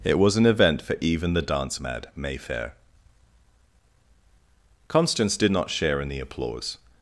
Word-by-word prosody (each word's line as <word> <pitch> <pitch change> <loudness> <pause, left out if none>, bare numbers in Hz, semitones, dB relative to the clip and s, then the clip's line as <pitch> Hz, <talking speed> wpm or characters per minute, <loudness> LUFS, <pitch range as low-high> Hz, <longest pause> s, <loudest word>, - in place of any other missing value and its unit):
It - - +2
was 100 +2 +5
an 115 +1 +5
event 115 -2 +5
for - - -4
even 85 +1 0
the 85 - +2
dance 70 -3 -3
mad - - -8
Mayfair. 70 +1 -7 2.1
Constance 155 -10 +2
did 105 -2 +3
not 90 -4 0
share 70 -1 0
in 70 - -5
the 70 -1 -7
applause. 65 - -7
85 Hz, 145 wpm, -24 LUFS, 70-105 Hz, 2.1 s, was